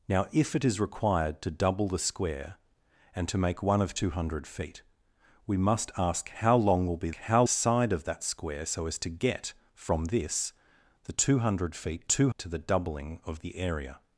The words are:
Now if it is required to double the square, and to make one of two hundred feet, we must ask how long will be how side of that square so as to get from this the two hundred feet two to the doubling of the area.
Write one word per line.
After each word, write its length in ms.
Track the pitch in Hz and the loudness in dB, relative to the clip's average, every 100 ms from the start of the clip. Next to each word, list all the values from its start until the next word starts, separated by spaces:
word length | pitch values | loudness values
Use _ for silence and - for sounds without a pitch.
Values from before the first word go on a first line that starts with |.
| - | 2
Now 200 | 95 98 | 0 2
if 240 | 147 147 | 2 2
it 100 | 151 | 2
is 140 | 131 98 | 2 2
required 600 | 101 - 110 90 80 76 | -2 0 2 2 2 -2
to 100 | 92 | -6
double 360 | 76 95 95 104 | 0 0 2 0
the 120 | 90 | 0
square, 580 | - - 87 69 71 - _ _ _ _ _ | -2 -2 -4 -4 -10 -16 _ _ _ _ _
and 120 | - 87 | -6 -2
to 100 | 98 | 2
make 240 | 90 90 | 0 0
one 200 | 95 101 | 2 2
of 140 | 98 | 2
two 180 | - 98 | 0 -2
hundred 360 | 82 82 76 71 | -2 -2 -4 -8
feet, 360 | - 78 - _ _ _ _ _ _ - | -10 -10 -12 _ _ _ _ _ _ -2
we 100 | 98 | 2
must 340 | 95 110 - - | 4 2 -2 0
ask 320 | 90 87 - | 0 0 -8
how 280 | - 113 120 | 0 4 6
long 300 | 101 90 90 | 6 4 2
will 100 | 85 | -2
be 140 | 82 - | -4 -6
how 280 | - 113 123 | 2 4 4
side 460 | - 117 120 120 | 4 2 2 2
of 120 | 87 | 0
that 180 | 78 85 | -2 -6
square 440 | - - 82 73 78 | -6 -6 -6 -6 -6
so 200 | - 82 | -4 -4
as 120 | - | -4
to 100 | 90 | -8
get 440 | 82 123 - - - _ | -2 -2 -2 -10 -16 _
from 320 | _ - 82 80 | _ -2 0 2
this 460 | 120 78 - - _ _ _ _ _ | -2 -2 -4 -6 _ _ _ _ _
the 80 | - | -8
two 260 | - - 139 | -2 2 4
hundred 340 | 113 95 87 | 2 0 -2
feet 320 | - 87 82 | -4 -6 -6
two 260 | - - 139 - | -2 2 2 0
to 100 | 90 | -6
the 100 | 82 | -8
doubling 600 | - 95 87 73 71 82 - | 0 0 0 -6 -8 -10 -10
of 140 | 80 | -8
the 160 | 87 85 | -10 -4
area. 440 | 90 78 67 - _ | -2 -2 -6 -14 _